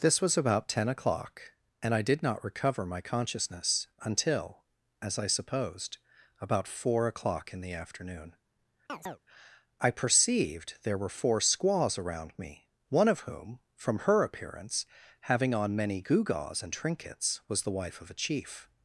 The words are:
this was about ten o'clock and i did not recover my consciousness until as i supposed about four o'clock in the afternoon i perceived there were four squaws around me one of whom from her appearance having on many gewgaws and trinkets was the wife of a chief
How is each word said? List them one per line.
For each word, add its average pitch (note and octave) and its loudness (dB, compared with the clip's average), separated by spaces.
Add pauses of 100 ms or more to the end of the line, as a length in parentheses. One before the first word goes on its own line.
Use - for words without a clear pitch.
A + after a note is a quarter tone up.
this D#3+ 6
was F3+ 2
about A#2 4
ten A2 0
o'clock - -2 (320)
and A2+ 2
i A2+ 2
did C3+ 2
not A#2 -2
recover A2+ -2
my F2+ -6
consciousness - -2 (160)
until A2 -2 (360)
as - -4
i G#2 -2
supposed G2 -2 (420)
about G2+ 0
four A#2 0
o'clock F#2 -4
in F#2 -8
the F2+ -6
afternoon E2 -10 (1500)
i B2 4
perceived A#2+ 2
there G#2 0
were F#2+ -2
four A2+ 2
squaws F#3 2
around E2 -6
me D#2+ -14 (200)
one F3 6
of G#3+ 2
whom G2 -12 (160)
from G#2+ -2
her G3+ 6
appearance - -6 (340)
having B2+ 4
on G#2 2
many G2+ 0
gewgaws F#2+ 0
and F2 -8
trinkets - -4
was G#2 -2
the F#2+ -2
wife F2+ -6
of E2 -16
a F#2 -14
chief - -6 (180)